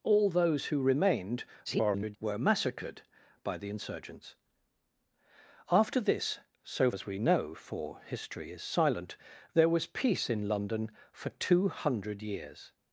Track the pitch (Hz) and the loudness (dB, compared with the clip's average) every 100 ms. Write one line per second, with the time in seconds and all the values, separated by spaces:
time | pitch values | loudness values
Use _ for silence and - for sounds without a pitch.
0 | - 208 208 170 170 147 - 143 131 135 | 4 4 4 4 4 2 0 2 4 4
1 | 190 120 92 120 - - - 127 107 101 | 4 2 0 -6 -6 -14 -4 0 2 2
2 | 107 104 110 104 156 214 131 - 90 - | -2 -4 -4 0 0 2 -2 -4 -10 -10
3 | _ _ _ _ 104 87 101 104 - 85 | _ _ _ _ -6 -4 -6 -6 -6 -8
4 | - 80 - _ _ _ _ _ _ _ | -10 -16 -18 _ _ _ _ _ _ _
5 | _ _ _ - - - - 185 220 254 | _ _ _ -20 -20 -20 2 4 4 0
6 | 202 113 - - _ _ - - 131 98 | 2 0 -2 -8 _ _ -14 2 2 2
7 | - 98 123 165 78 82 - 92 76 - | -6 0 2 2 0 -10 -10 -6 -6 -8
8 | - 120 - - 78 87 - - 156 101 | -10 -10 -8 -10 -10 -10 -4 2 2 2
9 | 78 - - - - 165 165 165 - - | -6 -14 -20 -20 -2 2 4 2 -2 -2
10 | 254 160 - 107 104 104 101 110 110 - | 0 0 0 -2 0 -2 -2 -4 -4 -8
11 | - - - _ - 180 190 - 147 117 | -20 -10 -10 _ 2 4 4 0 -2 -2
12 | 101 101 107 95 73 71 - _ _ | -4 -6 -6 -6 -8 -16 -20 _ _